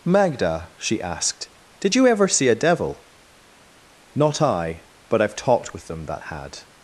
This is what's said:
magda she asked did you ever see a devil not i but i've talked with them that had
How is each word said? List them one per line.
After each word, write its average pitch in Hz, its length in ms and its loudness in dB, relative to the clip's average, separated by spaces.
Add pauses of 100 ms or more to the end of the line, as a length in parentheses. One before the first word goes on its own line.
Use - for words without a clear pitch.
magda 131 720 0
she - 240 -4
asked - 480 -6 (300)
did 196 160 0
you 254 140 4
ever 202 200 4
see 135 200 2
a 113 80 4
devil 160 500 0 (1080)
not 147 260 0
i 85 440 0 (240)
but 110 120 2
i've 104 160 2
talked - 380 0
with - 140 -16
them 80 180 -10
that 76 180 -10
had 71 360 -14 (240)